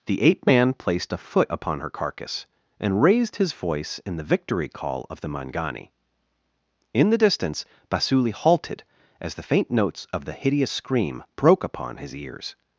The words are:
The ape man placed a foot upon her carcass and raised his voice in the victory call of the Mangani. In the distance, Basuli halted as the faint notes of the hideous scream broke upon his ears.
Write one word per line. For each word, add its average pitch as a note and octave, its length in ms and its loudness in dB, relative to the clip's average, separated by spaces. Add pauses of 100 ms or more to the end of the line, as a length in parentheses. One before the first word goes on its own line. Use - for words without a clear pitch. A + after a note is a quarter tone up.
The - 140 0
ape D3+ 240 4
man B2+ 280 6
placed - 400 -2
a F#2 40 -6
foot - 320 -2
upon D#2 320 -4
her C#2+ 100 -8
carcass - 560 -8 (340)
and G2+ 220 2
raised A3 360 2
his F3+ 160 0
voice D#2 520 -4
in F2+ 120 -6
the D2+ 120 -8
victory F#2+ 400 -2
call C2 400 -6
of - 120 -12
the - 60 -8
Mangani. C2+ 640 -8 (1040)
In D3+ 160 4
the A3+ 80 4
distance, F#3+ 480 0 (240)
Basuli A#2+ 420 2
halted - 520 0 (360)
as E2+ 160 -8
the F2 80 -10
faint - 280 0
notes G#2+ 420 0
of D2 120 -6
the D2+ 80 -8
hideous C3+ 380 0
scream D#2 540 -2 (140)
broke F3 260 6
upon - 340 -8
his C3+ 180 -12
ears. B1 420 -12 (220)